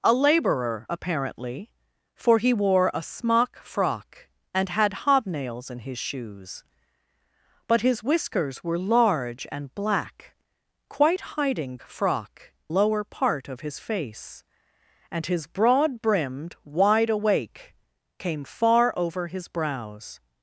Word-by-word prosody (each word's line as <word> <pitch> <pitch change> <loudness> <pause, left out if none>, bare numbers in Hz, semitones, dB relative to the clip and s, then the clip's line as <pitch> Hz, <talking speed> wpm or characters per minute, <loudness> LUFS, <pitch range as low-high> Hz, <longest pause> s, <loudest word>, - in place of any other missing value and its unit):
A - - +7
laborer, 235 - +2
apparently, 140 - -5 0.4
for 230 -2 +5
he 250 +3 +3
wore 190 -4 +4
a - - -4
smock 235 +4 +1
frock - - -4 0.2
and 190 0 +1
had 205 +2 +2
hobnails 150 - +1
in 125 -1 -9
his 130 +1 -8
shoes; 105 -8 -7 1.0
but 230 0 +4
his 250 -3 +1
whiskers 225 - -1
were 170 0 -1
large 185 - +2
and 145 -2 -8
black, 205 0 -3 0.5
quite 310 +6 +3
hiding 255 - -3
frock - - -4
lower 210 +5 +2
part 205 - -2
of 130 -2 -9
his 150 -2 -7
face, 150 - -7 0.7
and 165 -2 -4
his 170 -4 -2
broad 245 - +3
brimmed 165 -7 -1
"wide 205 +9 +3
awake" 215 - -1 0.4
came 155 -6 -4
far 230 - +4
over 175 0 -2
his 180 0 -8
brows. 125 -10 -6
185 Hz, 120 wpm, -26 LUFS, 140-230 Hz, 1.0 s, A